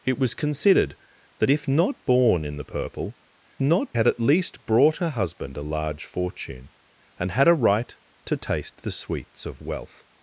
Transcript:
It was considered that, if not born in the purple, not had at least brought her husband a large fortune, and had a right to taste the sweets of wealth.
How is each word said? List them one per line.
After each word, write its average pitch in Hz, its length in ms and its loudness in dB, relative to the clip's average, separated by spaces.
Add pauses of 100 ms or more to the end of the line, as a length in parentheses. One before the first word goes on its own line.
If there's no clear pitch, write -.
It 131 140 -2
was 131 160 0
considered 147 600 2 (420)
that, 110 120 2
if 147 180 0
not 165 380 0
born 123 380 4
in 73 140 -4
the 71 140 -10
purple, 78 460 -6 (420)
not 156 380 0
had 117 160 2
at 117 120 0
least 143 460 0
brought 135 320 4
her 170 140 -4
husband 80 460 -4
a 73 140 -6
large 76 340 -4
fortune, 69 640 -6 (480)
and 92 120 -2
had 131 160 2
a 165 140 4
right 110 340 2 (300)
to 147 120 -2
taste - 460 -6
the 104 80 -6
sweets - 540 -6
of 73 160 -10
wealth. 73 420 -8 (200)